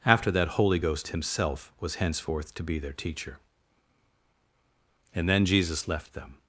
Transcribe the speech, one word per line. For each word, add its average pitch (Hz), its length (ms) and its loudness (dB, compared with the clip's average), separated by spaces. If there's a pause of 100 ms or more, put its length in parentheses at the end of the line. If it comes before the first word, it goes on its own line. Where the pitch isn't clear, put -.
After 113 260 6
that 87 180 2
Holy 95 300 2
Ghost 80 320 -2
Himself 78 680 -4
was 82 160 -6
henceforth 80 580 -4
to 85 100 -8
be 78 160 -2
their 69 140 -8
Teacher. - 460 -10 (1700)
And 85 140 0
then 98 180 6
Jesus 87 420 2
left 80 260 -4
them. - 220 -14 (120)